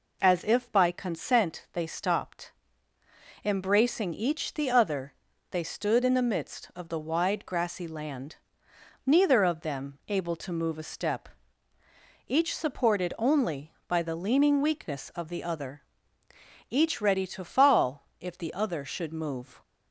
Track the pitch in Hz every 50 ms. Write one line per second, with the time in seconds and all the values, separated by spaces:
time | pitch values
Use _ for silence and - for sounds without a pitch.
0 | _ _ _ _ 196 190 185 175 - 202 226 254 - _ - 202 180 170 180 -
1 | - 185 170 - - - 254 240 202 160 - - - _ _ 180 165 160 - -
2 | - 185 175 147 - - - - - - _ _ _ _ _ _ _ _ _ _
3 | _ _ _ - - - - - - 208 202 196 185 190 202 208 240 240 - -
4 | 214 175 156 - 214 269 302 - - - - - 302 262 233 254 214 170 151 139
5 | 131 143 _ _ _ _ _ _ _ _ - 175 165 - - - - 208 220 247
6 | 233 254 254 254 247 240 220 165 135 - - - - - _ 180 170 165 165 160
7 | 156 156 160 170 175 190 208 208 - - 180 170 175 170 - - - 165 160 156
8 | 151 151 139 127 135 151 - _ _ _ _ _ _ _ _ - - - _ _
9 | _ 262 294 349 392 330 269 220 190 180 170 160 - 156 143 135 135 143 139 _
10 | _ - 208 190 180 170 170 165 - - 170 165 165 165 151 156 151 - - -
11 | - 156 135 120 _ - - _ _ _ _ _ _ _ _ _ _ _ _ -
12 | - _ _ _ _ _ 240 311 330 - - - - 294 - - 254 226 214 196
13 | 185 175 - - 220 262 311 294 247 180 151 135 147 - _ _ _ _ 175 170
14 | 165 165 160 165 180 202 247 277 285 294 285 277 277 311 302 - - - 143 139
15 | - - - 180 165 156 175 170 - 175 165 151 147 131 143 143 _ _ _ _
16 | _ _ _ _ _ _ - - - - - - - _ - 269 320 - - -
17 | 208 208 196 190 190 180 - - 175 - - 262 277 285 254 175 139 127 143 -
18 | _ _ _ _ - 180 - - 170 - - 175 214 196 180 147 139 - - -
19 | 175 151 160 160 160 151 135 123 127 - - - _ _ _ _ _ _